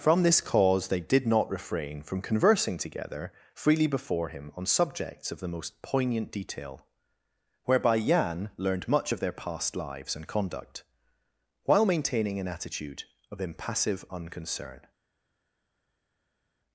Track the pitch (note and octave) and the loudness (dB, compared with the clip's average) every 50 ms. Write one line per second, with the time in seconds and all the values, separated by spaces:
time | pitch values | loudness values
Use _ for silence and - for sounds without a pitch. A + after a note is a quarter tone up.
0 | - D3+ E3 F#3 F3 E3+ E3 - - - - A2 G2 F#2 F#2 F#2+ F#2+ - F#2+ F2+ | 6 4 4 6 6 6 4 4 2 2 4 6 6 6 4 2 2 0 -2 -2
1 | E2 - C3 C3+ A#2+ A#2 A2+ A2 F#2+ - F#2+ F2 - - G2 E2 D2+ C#2+ D2+ D2+ | 2 4 2 4 4 4 4 4 4 2 -2 -6 -4 -4 -4 -4 -2 -4 -8 -10
2 | C#2+ - F#2 F#2+ F#2 - A2 G#2+ E3+ G3 A3 - - A2+ F#2 E2 - D#2+ - - | -6 -4 -4 -4 -2 0 2 4 6 6 6 4 2 -2 -4 -4 -6 -8 -6 -8
3 | - - - D2 E2 F#2 _ - _ _ _ - - D3+ D#3 D#3+ D#3 D3 C#3 C3 | -8 -6 -6 -8 -8 -8 _ -16 _ _ _ 0 4 4 4 4 4 2 2 -2
4 | - - F#2 E2 E2 D2 D#2+ C#2+ D2 D2 - F2+ F#2 - - - F3 D#3 - - | -2 -2 0 0 0 -4 -6 -10 -10 -10 -8 -6 -2 0 2 2 2 0 0 -6
5 | E2 D#2 D#2 - - - E2+ - F2+ F2 E2+ E2+ D#2+ - _ _ - - - C3+ | -6 -6 -6 -10 -10 -10 -8 -6 -6 -4 -4 -6 -6 -10 _ _ -6 -2 0 0
6 | C3 B2+ A#2+ A2+ G#2+ - - G#2 F#2+ - - - D2 C#2 C2+ D2 _ _ _ _ | 0 0 -2 -2 -4 -4 -6 -8 -8 -6 -10 -10 -10 -10 -12 -14 _ _ _ _
7 | _ _ _ _ _ _ _ _ _ _ _ _ _ - C3 B2+ B2 A#2+ A2+ A2+ | _ _ _ _ _ _ _ _ _ _ _ _ _ 2 2 4 4 4 4 4
8 | G#2+ B2 E3+ F3 A#2 F2 E2 F2 G2 G#2 - - F#2+ F#2+ F#2+ F2+ - B2 C#3 C#3 | 4 4 2 2 2 0 -2 -4 -6 -8 -6 -2 0 0 0 0 0 2 0 0
9 | - - A#2 F#2 F#2+ F#2 - - - F2 E2 D#2 - - - F#2 D#2+ C#2+ C#2 C#2 | 2 0 -2 -2 -2 -4 -4 -4 -6 -6 -6 -4 -6 -6 -4 -6 -6 -6 -8 -10
10 | C2+ - - D#2+ D#2 - - G#2+ G2+ F2+ C#2+ B1+ - - _ - _ _ _ _ | -8 -10 -10 -10 -10 -2 -2 0 0 0 -4 -8 -10 -12 _ -18 _ _ _ _
11 | _ _ _ _ _ _ _ _ _ _ _ _ _ - D3+ G3+ A3 G3+ F3 E3 | _ _ _ _ _ _ _ _ _ _ _ _ _ 4 4 4 6 4 2 0
12 | C#3+ - C3 A2+ G#2+ G#2 G2 G2+ F#2+ F#2 E2+ D#2+ - - - - D#2 D2 C#2 - | 0 0 0 0 0 0 0 -2 -2 -4 -4 -6 -8 -10 -8 -8 -8 -8 -8 -12
13 | - _ _ _ _ _ G2+ F#2+ F#2+ F2 D#2+ - - - A2 - - A2+ G2 F#2 | -16 _ _ _ _ _ -8 -6 -6 -6 -6 -6 -6 -4 -2 -2 -2 -2 -2 -4
14 | - - F#2 F2 E2+ E2 - F2 E2 - - - C#2 C2+ C2 B1+ - _ _ _ | -6 -10 -10 -10 -8 -8 -10 -10 -8 -8 -8 -8 -8 -12 -14 -16 -20 _ _ _
15 | _ _ _ _ _ _ _ _ _ _ _ _ _ _ _ _ _ _ _ _ | _ _ _ _ _ _ _ _ _ _ _ _ _ _ _ _ _ _ _ _
16 | _ _ _ _ _ _ _ _ _ _ _ _ _ _ | _ _ _ _ _ _ _ _ _ _ _ _ _ _